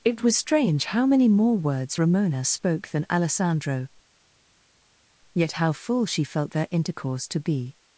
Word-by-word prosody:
It 230 0 0
was 235 -2 +5
strange 235 - +2
how 245 +5 +1
many 265 -2 +5
more 220 +2 +5
words 140 -3 -3
Ramona 170 -5 +1
spoke 160 +3 0
than 150 0 -3
Alessandro, 160 -6 0 1.5
yet 165 -3 0
how 165 -1 +2
full 240 - -2
she 165 -5 -1
felt 145 +1 -4
their 155 0 -2
intercourse 155 -7 -4
to 165 - -4
be. 140 -4 -4
165 Hz, 150 wpm, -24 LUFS, 145-210 Hz, 1.5 s, was